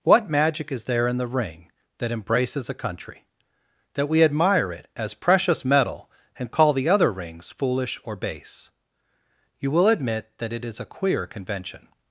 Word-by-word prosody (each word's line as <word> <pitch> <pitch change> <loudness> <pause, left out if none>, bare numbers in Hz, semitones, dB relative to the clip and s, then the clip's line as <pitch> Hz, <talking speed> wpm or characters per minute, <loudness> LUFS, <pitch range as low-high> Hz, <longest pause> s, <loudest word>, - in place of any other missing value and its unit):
What 215 -7 +6
magic 155 +1 +1
is 125 -5 -5
there 120 -1 +1
in 125 0 -1
the 125 0 -2
ring 100 -10 -5 0.3
that 120 -1 -2
embraces 120 +4 -1
a - - -7
country, - - -8 0.7
that 140 +1 -1
we 160 +1 +6
admire 160 - +3
it 85 - -15
as 110 -2 -4
precious 180 - +3
metal 135 0 +2 0.3
and 125 - -5
call 155 +3 +5
the 135 +3 0
other 190 - +5
rings 85 -2 -10
foolish 130 -2 -2
or - - -7
base? - - -7 0.9
You 140 - -2
will 175 +7 +4
admit 115 - +1
that 115 0 -5
it 115 0 -6
is 115 -2 -8
a - - -9
queer 195 -1 -1
convention." 95 -3 -8
130 Hz, 175 wpm, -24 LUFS, 115-155 Hz, 0.9 s, What